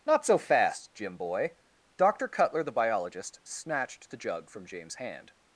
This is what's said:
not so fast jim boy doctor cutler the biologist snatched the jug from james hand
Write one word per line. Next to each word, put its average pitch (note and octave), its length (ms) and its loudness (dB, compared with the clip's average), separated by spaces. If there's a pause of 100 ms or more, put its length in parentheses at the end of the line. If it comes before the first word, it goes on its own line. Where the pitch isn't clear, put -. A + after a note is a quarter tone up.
not D4+ 220 2
so G3 140 6
fast - 560 2
jim F#2+ 200 -8
boy F#2 400 -4 (400)
doctor G#3+ 320 2
cutler D#3+ 360 0
the C#3+ 80 -4
biologist G#2 720 -2
snatched - 640 -8
the C3 80 -14
jug F#2 320 -6
from G2 160 -14
james E2+ 300 -14
hand D#2 380 -14 (220)